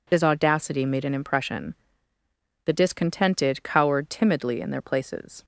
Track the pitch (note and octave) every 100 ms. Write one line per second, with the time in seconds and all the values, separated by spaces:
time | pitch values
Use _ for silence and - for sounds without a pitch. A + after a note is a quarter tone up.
0 | _ F3 E3 D3+ D#3 D#3 - C#3+ C3+ C3+
1 | C#3+ C#3 C#3+ C#3 - G#2+ C#2+ - _ _
2 | _ _ _ _ _ _ - D3+ F3+ -
3 | E3+ - F#3+ F#3+ C#3 C3+ - D#3 D3 C#3
4 | D3+ - A3 D3+ B2 A#2+ - C3+ - C3+
5 | - - G1+ -